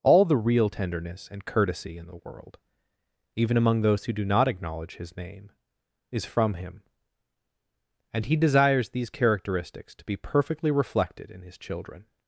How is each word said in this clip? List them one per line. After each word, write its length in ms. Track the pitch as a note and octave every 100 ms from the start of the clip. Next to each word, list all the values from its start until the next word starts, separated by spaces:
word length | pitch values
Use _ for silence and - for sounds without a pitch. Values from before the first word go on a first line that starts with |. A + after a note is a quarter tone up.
All 220 | C3 F3
the 120 | F#3+ C3+
real 320 | A2 A#2+ G#2+
tenderness 600 | - F#2 E2+ E2+ F#2 -
and 140 | G2+
courtesy 520 | - A2+ G2 F2 - E2+
in 100 | E2+
the 140 | F2
world, 320 | - - - - _ _ _ _ _ _ _
even 220 | - A2+ A#2+
among 240 | A#2 A2+
those 240 | G#2+ G#2
who 80 | -
do 120 | G#2
not 240 | G2 G2+ C3+
acknowledge 480 | F#2 E2+ D#2+ E2 -
His 200 | F2 -
name, 340 | F2+ F#2+ G2+ _ _ _ _ _ _
is 140 | A#2
from 300 | - - A2
Him. 280 | F2 F2+ E2+ _ _ _ _ _ _ _ _ _ _ _ _ _
And 120 | A2+
He 120 | A#2 D#3
desires 520 | D#3 C#3 C#3 C3+ A#2+
these 200 | B2+ A#2+
characteristics 840 | - A#2+ G#2 - F#2 E2+ - -
to 100 | -
be 120 | - G2+
perfectly 540 | - C#3+ - D#3+ D#3
reflected 600 | C#3+ - - F#2 - G2+
in 120 | F#2+
His 140 | F2+ -
children. 480 | - F2 - E2+ - _